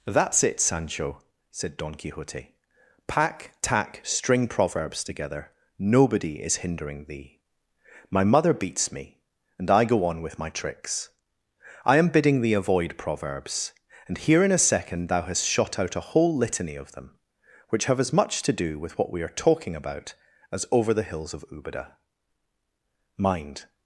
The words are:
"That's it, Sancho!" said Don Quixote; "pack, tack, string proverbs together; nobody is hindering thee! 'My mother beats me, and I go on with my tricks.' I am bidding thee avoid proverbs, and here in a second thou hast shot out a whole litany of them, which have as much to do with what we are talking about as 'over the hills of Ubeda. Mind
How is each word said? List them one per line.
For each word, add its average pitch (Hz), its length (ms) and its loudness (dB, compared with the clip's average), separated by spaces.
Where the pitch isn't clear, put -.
"That's 127 380 2
it, - 160 0
Sancho!" 80 600 -4
said - 260 -10
Don 78 160 -8
Quixote; 73 600 -12
"pack, - 460 -2
tack, - 420 0
string 123 440 0
proverbs 85 560 -2
together; - 480 -10
nobody 104 640 4
is - 240 -4
hindering 73 400 -8
thee! 69 340 -16
'My 95 140 4
mother 147 280 6
beats - 400 -2
me, 69 300 -14
and 90 100 -4
I 104 160 6
go 110 200 2
on 82 180 -4
with - 160 -10
my 80 100 -6
tricks.' - 600 -8
I 135 140 6
am 170 120 6
bidding 143 320 4
thee 113 120 4
avoid 92 440 2
proverbs, - 760 -6
and 90 100 -4
here 160 260 4
in 196 80 4
a 180 80 4
second 87 500 0
thou 90 140 2
hast 90 240 -4
shot - 320 0
out 92 160 -2
a 90 120 -6
whole 165 280 4
litany 101 400 -2
of 69 160 -12
them, 67 260 -18
which 113 160 -2
have 127 140 2
as 131 140 0
much - 300 2
to 135 100 2
do 82 240 -2
with 80 220 -8
what - 120 -2
we 87 120 -4
are 80 60 -6
talking - 460 2
about 73 400 -10
as 95 200 -4
'over 113 240 4
the 101 100 0
hills 80 300 -8
of 73 160 -14
Ubeda. 71 420 -12
Mind 85 480 -2